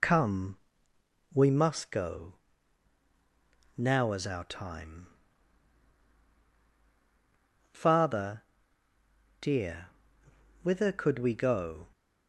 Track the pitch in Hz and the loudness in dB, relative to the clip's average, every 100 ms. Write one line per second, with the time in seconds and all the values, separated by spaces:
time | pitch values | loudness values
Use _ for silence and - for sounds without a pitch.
0 | - 165 117 95 95 101 _ _ _ _ | 4 2 2 -2 -6 -10 _ _ _ _
1 | _ _ _ 135 139 135 160 - - 110 | _ _ _ 2 4 4 2 -2 -6 -4
2 | 85 82 82 - _ _ _ _ _ _ | -4 -8 -14 -20 _ _ _ _ _ _
3 | _ _ _ _ _ _ _ - 123 135 | _ _ _ _ _ _ _ -2 2 2
4 | 117 98 98 90 87 - 95 82 80 80 | 2 -2 -4 -8 -8 -10 -10 -10 -12 -16
5 | 92 _ _ _ _ _ _ _ _ _ | -18 _ _ _ _ _ _ _ _ _
6 | _ _ _ _ _ _ _ _ _ _ | _ _ _ _ _ _ _ _ _ _
7 | _ _ _ _ _ _ _ - 165 165 | _ _ _ _ _ _ _ 0 4 4
8 | 160 107 98 110 _ _ _ _ _ _ | 4 0 -4 -8 _ _ _ _ _ _
9 | _ _ _ _ - 135 90 85 92 _ | _ _ _ _ -2 0 -2 -10 -18 _
10 | _ _ - _ _ - 170 185 208 185 | _ _ -20 _ _ -6 -2 0 0 2
11 | 151 123 123 113 131 110 85 80 85 _ | 0 2 0 2 0 0 -2 -10 -16 _
12 | _ _ | _ _